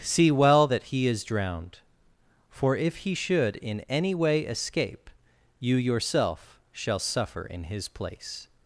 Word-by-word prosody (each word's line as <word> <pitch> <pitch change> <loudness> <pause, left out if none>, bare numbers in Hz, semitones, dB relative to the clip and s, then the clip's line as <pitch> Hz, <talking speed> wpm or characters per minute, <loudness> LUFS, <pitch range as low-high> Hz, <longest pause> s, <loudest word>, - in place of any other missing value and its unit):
See 165 -2 +5
well 145 +1 +7
that 125 -5 0
he 130 -2 0
is 110 -5 -2
drowned, 90 -4 -5 0.7
for 135 0 0
if 165 +1 -2
he 190 -4 -4
should 165 - +1
in 105 -2 -7
any 165 +8 0
way 155 -3 +2
escape, 120 -7 -4 0.5
you 125 +1 +1
yourself 125 -2 -1
shall - - -3
suffer - - -2
in 90 0 -11
his 95 +2 -7
place." - - -10
130 Hz, 145 wpm, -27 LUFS, 105-155 Hz, 0.7 s, well